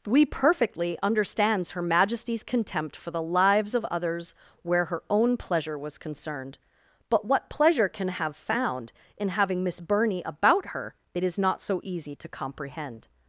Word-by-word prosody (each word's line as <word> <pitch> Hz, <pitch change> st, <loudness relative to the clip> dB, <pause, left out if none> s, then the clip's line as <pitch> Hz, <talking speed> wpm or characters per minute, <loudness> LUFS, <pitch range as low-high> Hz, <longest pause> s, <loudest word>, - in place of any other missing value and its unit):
We 280 Hz, +8 st, +6 dB
perfectly 235 Hz, -, +1 dB
understands 210 Hz, -2 st, +2 dB
her 175 Hz, -, -5 dB
Majesty's 220 Hz, +7 st, +3 dB
contempt 170 Hz, -, -3 dB
for 170 Hz, -, -10 dB
the 165 Hz, -1 st, -3 dB
lives 195 Hz, +6 st, +3 dB
of 240 Hz, -2 st, +1 dB
others 170 Hz, 0 st, -2 dB, 0.3 s
where 175 Hz, 0 st, +1 dB
her 165 Hz, -1 st, -5 dB
own 230 Hz, +4 st, +3 dB
pleasure 160 Hz, -8 st, -3 dB
was 145 Hz, +1 st, -5 dB
concerned. 145 Hz, -3 st, -5 dB, 0.5 s
But -, -, +2 dB
what -, -, +1 dB
pleasure 300 Hz, -, +4 dB
can 195 Hz, -3 st, -5 dB
have 160 Hz, -4 st, -3 dB
found 145 Hz, -, -3 dB, 0.2 s
in 205 Hz, -1 st, -2 dB
having 190 Hz, -2 st, +1 dB
Miss 180 Hz, -1 st, -1 dB
Burney 205 Hz, 0 st, +1 dB
about 355 Hz, -, +3 dB
her, -, -, -7 dB, 0.2 s
it 175 Hz, -, -3 dB
is 180 Hz, -1 st, +1 dB
not 190 Hz, -1 st, +1 dB
so 190 Hz, -3 st, 0 dB
easy 165 Hz, -6 st, -6 dB
to 165 Hz, -, -13 dB
comprehend. 135 Hz, -2 st, -9 dB
180 Hz, 165 wpm, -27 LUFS, 160-215 Hz, 0.5 s, We